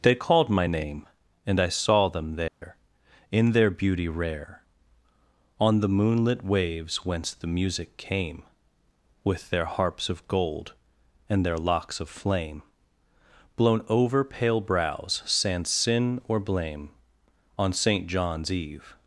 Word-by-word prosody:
They 125 +1 +8
called 165 +1 +4
my 95 -4 +3
name; 75 -3 -4 0.4
And 95 -1 +2
I 90 - +4
saw 100 +2 +4
them 80 -3 -6
there, 85 -1 -7 0.5
in 115 +3 +4
their 115 -2 +6
beauty 90 -1 -1
rare, 80 -2 -6 1.0
On 110 0 +5
the 105 - +1
moonlit 115 +4 +2
waves 85 -4 -1
whence 85 -3 -4
the 85 - -10
music 90 -1 -3
came, 95 -5 -4 0.8
With - - -2
their - - 0
harps - - -2
of 90 0 -7
gold, 90 -5 -2 0.5
and 100 -3 +2
their 85 -2 -1
locks 85 +2 -1
of - - -8
flame 80 -7 -4 0.9
Blown 115 -1 +3
over 125 +4 +3
pale 120 -4 0
brows, 95 -4 -1
sans 90 -4 +1
sin 125 +1 +2
or 110 -1 +1
blame, 80 -7 -5 0.7
On 95 -2 0
Saint 95 0 +2
John's 85 -2 -2
Eve. 80 -5 -7
95 Hz, 135 wpm, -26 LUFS, 85-110 Hz, 1.0 s, They